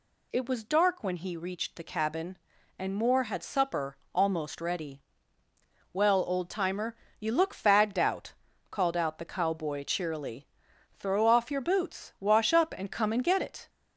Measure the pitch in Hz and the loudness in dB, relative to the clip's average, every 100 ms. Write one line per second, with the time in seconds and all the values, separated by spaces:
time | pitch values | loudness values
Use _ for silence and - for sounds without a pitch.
0 | _ _ _ 254 247 247 214 302 359 339 | _ _ _ -4 -2 -4 0 2 2 0
1 | 196 180 180 170 175 180 - - 165 180 | -4 -4 -4 -6 -6 -6 -8 -8 -8 -2
2 | 156 160 175 185 _ _ _ - 190 196 | -2 -2 -6 -10 _ _ _ -8 -4 0
3 | 233 262 214 185 - 269 269 156 139 - | 2 2 0 -6 -4 -2 0 -2 -6 -10
4 | _ - 202 185 151 - 170 175 151 135 | _ 0 2 0 -4 -6 -4 -4 -6 -12
5 | _ _ _ _ _ _ _ _ _ 185 | _ _ _ _ _ _ _ _ _ 2
6 | 208 190 - 180 180 - 190 196 226 - | 4 4 2 -2 -2 -2 -2 0 -4 -8
7 | _ _ 214 247 392 - 208 202 214 185 | _ _ -2 0 0 2 4 6 4 2
8 | 139 92 - _ _ _ _ - 175 170 | 0 0 -10 _ _ _ _ 0 0 2
9 | 160 - 165 - 165 160 156 143 - - | -2 -4 -10 -2 -2 -2 -4 -4 -4 -4
10 | 170 156 139 117 _ _ _ _ _ _ | -2 -4 -6 -8 _ _ _ _ _ _
11 | 196 202 226 233 233 285 254 381 233 - | -2 2 4 4 2 -4 0 0 -2 -10
12 | - _ 196 214 220 330 320 - 196 - | -18 _ 2 4 4 2 2 -4 -8 -2
13 | 214 226 285 381 - - - _ _ | -2 0 0 0 -2 -10 -20 _ _